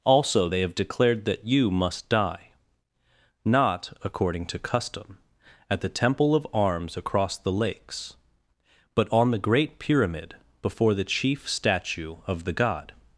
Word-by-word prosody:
Also 130 -9 +5
they 90 +1 0
have 90 -1 -2
declared 115 +2 +1
that 105 - -2
you 130 -3 +3
must 90 -1 -2
die, - - 0 0.9
not, - - +2
according 85 -2 -2
to - - -6
custom, 105 -5 -5 0.5
at - - -1
the - - -3
Temple 150 +5 +3
of 155 0 +1
Arms 85 -6 0
across 95 +2 -1
the 95 - -3
lakes, 95 - -4 0.8
but - - +2
on 115 +2 +5
the 115 - 0
great 145 +10 +2
pyramid 110 - 0 0.3
before 110 -2 +2
the 95 -1 -2
chief 135 +7 -1
statue 80 -1 -1
of 90 -4 -4
the - - -3
god. - - -1
100 Hz, 145 wpm, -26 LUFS, 90-125 Hz, 0.9 s, Also